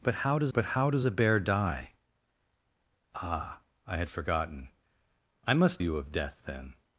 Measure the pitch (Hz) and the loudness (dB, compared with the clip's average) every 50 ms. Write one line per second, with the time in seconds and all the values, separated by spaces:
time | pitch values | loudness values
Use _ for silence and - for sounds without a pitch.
0 | - 123 113 - - 139 143 156 151 135 - 117 104 - - 131 135 143 143 139 | 0 0 -2 0 0 0 2 2 0 2 2 0 0 2 0 0 2 2 2 2
1 | 123 127 101 104 113 110 110 104 85 101 98 101 104 87 71 64 60 - _ _ | 0 0 2 4 4 6 6 4 4 2 2 2 2 0 -2 -4 -8 -14 _ _
2 | _ _ _ _ _ _ _ _ _ _ _ _ _ _ _ _ _ _ _ _ | _ _ _ _ _ _ _ _ _ _ _ _ _ _ _ _ _ _ _ _
3 | _ _ - - 90 87 85 80 - - - - _ _ _ _ _ - 92 82 | _ _ -12 -8 -6 -4 -4 -4 -6 -10 -14 -18 _ _ _ _ _ -8 -4 -4
4 | 87 82 - 87 73 90 85 80 80 82 76 69 67 - _ _ _ _ _ _ | -4 -6 -6 -6 -2 -2 0 0 -2 -4 -8 -14 -14 -16 _ _ _ _ _ _
5 | _ _ _ _ _ _ _ _ _ 120 127 160 185 175 - - 90 82 78 76 | _ _ _ _ _ _ _ _ _ 0 2 4 4 2 2 0 -2 -2 0 -2
6 | 71 71 76 80 73 71 - _ _ - 69 67 67 65 64 _ _ _ _ | -4 -4 -4 -4 -4 -4 -8 _ _ -12 -10 -10 -12 -16 -18 _ _ _ _